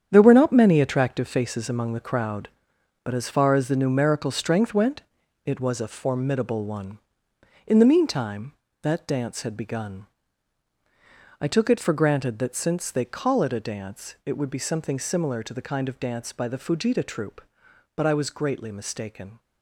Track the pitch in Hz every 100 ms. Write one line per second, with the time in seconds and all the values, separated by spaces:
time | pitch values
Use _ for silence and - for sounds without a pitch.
0 | _ 196 214 247 320 269 220 156 135 143
1 | 127 - 123 135 120 120 110 120 117 117
2 | - 127 110 104 101 _ _ _ _ _
3 | - 123 - 147 139 139 131 135 131 131
4 | 151 151 139 - - 170 226 208 233 294
5 | _ _ _ _ - 131 127 117 110 -
6 | 135 127 131 131 117 113 104 104 95 107
7 | _ _ _ _ _ _ - 220 233 339
8 | 320 139 110 104 135 _ _ _ 151 165
9 | - 135 117 - 123 107 110 117 104 95
10 | 104 _ _ _ _ _ _ _ _ _
11 | _ - - _ 147 220 220 233 - 147
12 | 151 143 127 110 123 - 170 170 - 131
13 | 120 - 254 262 143 117 117 104 95 -
14 | - - - 139 139 131 - 165 151 135
15 | - 180 156 120 - 120 - 135 131 123
16 | 127 117 - - 120 131 - 165 233 247
17 | - - 101 - _ _ _ _ _ -
18 | 151 151 139 - 147 127 113 101 - -
19 | 110 - 95 117 _ _